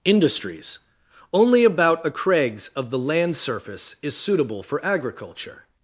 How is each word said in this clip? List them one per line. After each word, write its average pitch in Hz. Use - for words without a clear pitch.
Industries. 147
Only 240
about 165
a 160
craigs 139
of 127
the 131
land 160
surface -
is 147
suitable 120
for 147
agriculture. 127